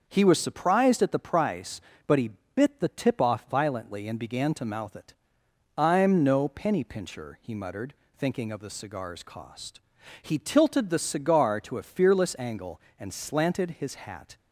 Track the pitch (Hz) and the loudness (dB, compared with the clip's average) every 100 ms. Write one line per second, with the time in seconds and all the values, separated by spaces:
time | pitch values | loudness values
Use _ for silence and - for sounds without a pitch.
0 | _ 190 202 160 - - 175 208 262 233 | _ 4 6 6 0 -4 2 4 4 4
1 | 190 147 - 170 135 90 - - - _ | 0 -2 0 0 0 -4 -10 -16 -18 _
2 | - 143 113 101 _ - 285 _ 165 - | 0 2 2 -8 _ 2 2 _ -6 0
3 | 233 233 123 120 - 131 151 123 - 104 | 0 2 0 0 -2 0 0 -2 -8 -8
4 | 107 113 113 123 147 160 117 107 104 - | -6 -6 -6 -2 -2 -2 -6 -6 -8 -14
5 | - _ _ _ _ _ _ - 160 180 | -20 _ _ _ _ _ _ 0 2 4
6 | 196 185 139 135 143 - 208 196 117 110 | 6 6 4 4 0 -4 -2 -2 -4 -10
7 | 90 - 76 71 - 107 92 95 131 _ | -12 -12 -16 -16 -12 -8 -8 -8 -10 _
8 | _ _ 135 123 110 107 104 - 104 101 | _ _ -4 -4 -8 -10 -12 -14 -12 -10
9 | 90 85 - - 65 - - - _ _ | -10 -12 -16 -18 -18 -18 -18 -20 _ _
10 | - - - 156 - 277 311 285 196 160 | -20 -20 -6 -6 2 4 4 2 0 -2
11 | - 156 143 160 120 107 - 120 - - | -2 -4 2 4 4 0 -6 -10 -8 2
12 | 185 196 175 - 123 107 90 80 _ _ | 4 4 2 -2 -8 -8 -10 -14 _ _
13 | 98 - - 147 165 180 180 156 139 - | -12 -10 -4 0 0 0 -4 -6 -10 -10
14 | - 85 - - _ | -16 -16 -18 -20 _